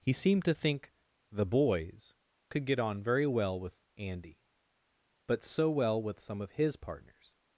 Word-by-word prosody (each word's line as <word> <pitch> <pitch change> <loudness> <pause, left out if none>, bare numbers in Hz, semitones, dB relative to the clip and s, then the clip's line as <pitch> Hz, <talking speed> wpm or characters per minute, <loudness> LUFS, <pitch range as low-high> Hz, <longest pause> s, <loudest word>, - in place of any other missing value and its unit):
He 130 - +2
seemed 190 +7 +4
to 170 - +5
think 145 -2 -1 0.4
"the 105 0 0
boys" 105 - +1 0.3
could 150 - -3
get 135 0 +1
on 105 -4 -1
very 125 +6 +3
well 105 -9 +1
with 90 -1 -11
"Andy" 90 -5 -10 0.8
but - - 0
so 160 0 +1
well 120 -8 +2
with 105 -1 -6
some 105 -2 -9
of 100 -1 -8
his 150 -1 +1
partners. - - -15
115 Hz, 165 wpm, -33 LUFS, 100-145 Hz, 0.8 s, to